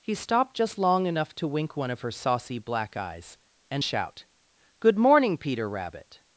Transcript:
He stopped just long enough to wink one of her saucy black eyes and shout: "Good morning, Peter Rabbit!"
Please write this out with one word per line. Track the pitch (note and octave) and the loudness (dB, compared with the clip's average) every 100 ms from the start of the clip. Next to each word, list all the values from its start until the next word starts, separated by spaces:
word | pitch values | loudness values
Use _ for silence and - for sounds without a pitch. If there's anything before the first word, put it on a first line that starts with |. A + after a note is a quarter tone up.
He | - | -4
stopped | G#3 - A#3 C4 | -6 0 0 0
just | - A3+ - | -2 -2 2
long | F#3 F#3 | 2 4
enough | F#3 E3 D#3 | 2 0 -4
to | - D#3+ | -4 -4
wink | D3+ D#3 - | -2 -4 -4
one | B2+ | -4
of | B2 | -4
her | A#2+ | -6
saucy | - C3 B2 - A#2+ | -2 0 0 -2 -10
black | G#2+ A#2 G#2+ - | -4 -4 -2 -6
eyes | F#2+ E2+ - - _ _ _ | -8 -10 -16 -20 _ _ _
and | C#3 | -6
shout: | C#3 A2+ E2+ - - _ _ _ _ _ | -2 -4 -4 -10 -20 _ _ _ _ _
"Good | A3 G#3 | 2 4
morning, | B3 D4 B3 E3 | 6 6 4 0
Peter | D3 A#2 G#2+ | -2 -2 -4
Rabbit!" | G2+ F2 - - - _ | -4 -8 -10 -20 -20 _